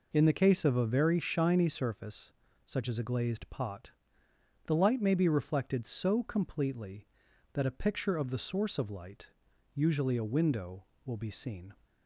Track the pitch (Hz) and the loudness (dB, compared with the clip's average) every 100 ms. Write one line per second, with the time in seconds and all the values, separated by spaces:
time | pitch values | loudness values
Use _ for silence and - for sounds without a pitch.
0 | _ 151 156 151 190 185 151 123 117 127 | _ 4 4 6 4 6 4 2 2 2
1 | 160 170 - - 165 180 170 - 123 107 | 2 0 -2 0 2 4 2 0 -4 -4
2 | 104 - - _ _ _ - 139 120 113 | -10 -12 -14 _ _ _ -6 -4 -2 -4
3 | 117 123 120 113 - - 117 101 - _ | -2 -2 -2 -4 -8 -8 -6 -6 -16 _
4 | _ _ _ _ _ _ - 160 196 254 | _ _ _ _ _ _ -2 2 4 4
5 | 202 185 180 151 - 147 - 127 - - | 2 4 4 2 0 -4 -2 -4 -4 -2
6 | 185 220 233 214 175 - 135 120 101 104 | 0 0 0 -2 -2 -2 -4 -4 -10 -12
7 | _ _ _ _ _ 143 135 - 208 208 | _ _ _ _ _ -2 -2 0 -2 0
8 | - 165 131 127 - 185 208 - 104 98 | -2 -2 -2 -4 -4 -2 -2 -2 -4 -6
9 | 90 101 - _ _ _ _ 139 156 143 | -12 -16 -20 _ _ _ _ 0 2 2
10 | 131 120 107 135 165 117 90 95 _ _ | 0 0 0 2 2 0 -4 -12 _ _
11 | - 113 110 - 120 95 92 - _ _ | -8 -6 -6 -6 -8 -8 -12 -20 _ _